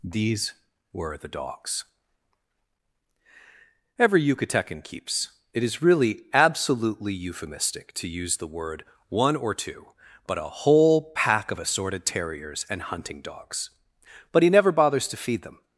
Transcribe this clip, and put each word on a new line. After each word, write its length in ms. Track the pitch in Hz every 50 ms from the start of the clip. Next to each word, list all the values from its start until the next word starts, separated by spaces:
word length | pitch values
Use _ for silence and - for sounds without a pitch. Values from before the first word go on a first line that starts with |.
| -
These 500 | 92 85 110 107 110 110 104 - - - _ _ _ _ _ _ _
were 260 | - 92 82 78 76
the 100 | 73 -
dogs. 580 | 73 76 73 67 65 - - - - - - - _ _ _ _ _ _ _ _ _ _ _ _ _ _ _ _ _ _ _ _ _ _ _ _ _ _ _ _ _ - - - - _ - _ _ _ _ _ _ _ -
Every 220 | 240 220 202 175 151
Yucatecan 600 | 143 135 - 113 - - 107 92 - 80 78 -
keeps 460 | - - - _ - - - - - _ _ _ _ _
it 100 | 117 120
is 180 | 117 107 -
really 420 | 156 175 180 156 127 113 101 - - _ -
absolutely 800 | 135 151 160 151 - - - 139 117 113 113 104 - 101 101 98
euphemistic 800 | 90 90 90 87 - 82 76 73 - - - - - - - _
to 120 | - -
use 300 | 90 82 87 90 87 -
the 100 | - 87
word 380 | 78 78 85 82 80 78 76 - _ _ _ _ _
one 260 | - 104 127 143 151
or 180 | 147 127 110 98
two, 340 | - - - - 78 - - _ _ - - - - _
but 120 | - 92
a 60 | 82 78
whole 720 | - - - - 143 151 156 156 160 160 156 151 - -
pack 380 | - - - 107 107 101 -
of 80 | 98 85
assorted 460 | 80 - - - 95 95 95 90 _
terriers 600 | - - 95 85 82 80 73 76 76 73 - - -
and 140 | 101 87 -
hunting 380 | - 92 85 82 - 76 73
dogs; 500 | 69 - - - - _ - - - - _ _ _ _ _ _ _ - - - _ _
but 120 | - 165 165
he 60 | 175
never 220 | 190 202 196 196
bothers 360 | 165 160 151 147 139 131 - -
to 80 | -
feed 240 | - - - 120 98
them. 180 | - 69 71 _ _ _ _